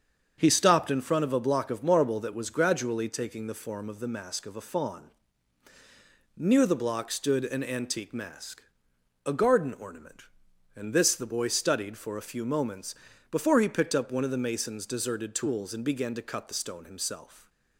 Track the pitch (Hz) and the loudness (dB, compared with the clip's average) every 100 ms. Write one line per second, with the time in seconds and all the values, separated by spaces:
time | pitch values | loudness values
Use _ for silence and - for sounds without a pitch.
0 | _ _ _ _ 165 - 190 165 - 135 | _ _ _ _ 4 6 6 6 4 -2
1 | - 160 147 127 127 139 123 110 147 175 | 2 0 2 0 2 0 0 -2 4 4
2 | 131 110 113 104 110 143 170 160 123 113 | 4 0 -4 -6 -6 2 2 2 0 -2
3 | 113 - 113 113 110 104 - 104 107 107 | -2 -4 -6 -6 -8 -8 -8 -6 -8 -6
4 | 120 110 90 - 104 104 - 180 131 87 | -6 -6 -8 -10 -10 -14 -6 -2 -2 -6
5 | - _ _ _ _ _ - - - - | -18 _ _ _ _ _ -20 -20 -20 -20
6 | _ _ _ - 165 269 240 143 117 117 | _ _ _ -4 4 6 6 4 0 -2
7 | 113 - 143 135 127 131 123 127 123 117 | -4 -2 2 2 2 -4 -4 -4 -4 -6
8 | 101 120 95 78 - - _ _ _ _ | -6 -8 -8 -10 -16 -16 _ _ _ _
9 | _ _ - 143 233 247 147 107 98 85 | _ _ -6 2 6 6 2 -8 -12 -14
10 | 76 - - _ _ _ _ - 104 143 | -18 -20 -20 _ _ _ _ -10 0 4
11 | 180 - 117 117 120 - 170 131 101 110 | 4 2 -4 -2 0 0 0 0 -2 -8
12 | - 104 - 120 117 151 123 95 - - | -8 -8 -8 -6 -2 -2 -2 -6 -12 -14
13 | - - _ 156 311 277 208 - 156 143 | -20 -20 _ 0 6 6 6 2 2 2
14 | 120 127 135 127 123 113 - 107 95 123 | 2 -2 -2 -2 -2 -2 -6 -8 -6 -4
15 | 123 113 110 - 156 113 98 113 123 135 | -2 -4 -4 -2 -2 -2 -4 -4 -2 -2
16 | 120 117 - 117 - - - 87 85 95 | -2 -4 -6 -10 -6 -8 -6 -10 -14 -8
17 | - 90 73 - _ _ _ | -6 -6 -14 -20 _ _ _